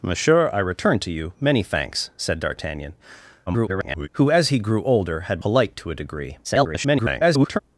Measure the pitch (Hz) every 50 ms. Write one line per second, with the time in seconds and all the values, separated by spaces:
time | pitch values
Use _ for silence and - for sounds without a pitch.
0 | - 95 85 - - 156 160 170 165 - - 101 95 90 90 - - - 147 104
1 | - 92 82 78 80 90 - _ 139 143 147 117 90 - - 78 67 - - -
2 | - - _ - - - 85 80 82 76 - - - 78 76 76 71 73 82 _
3 | _ - - - - - - _ _ 92 90 117 113 98 95 95 - - - 78
4 | 73 73 _ - 139 143 151 175 160 - 143 123 101 107 110 107 85 135 127 110
5 | 92 85 80 80 92 - 101 82 - 101 110 131 117 - _ - - - 80 -
6 | 76 69 78 76 71 65 - - _ - 107 - - 82 76 - - 139 147 135
7 | 113 - 67 - 160 175 156 135 139 - - 208 _ _ _